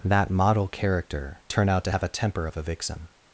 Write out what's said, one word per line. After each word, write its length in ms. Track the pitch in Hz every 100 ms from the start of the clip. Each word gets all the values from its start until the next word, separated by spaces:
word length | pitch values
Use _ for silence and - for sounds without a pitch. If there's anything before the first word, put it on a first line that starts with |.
That 280 | 95 101 98
"model" 360 | 95 98 107 98
character 760 | - 101 92 - 73 69 - _
turn 220 | - 101
out 140 | 95
to 80 | 95
have 160 | 92
a 60 | 92
temper 380 | - 107 92
of 120 | 80 82
a 40 |
vixen. 480 | 80 82 - 80 82 _ _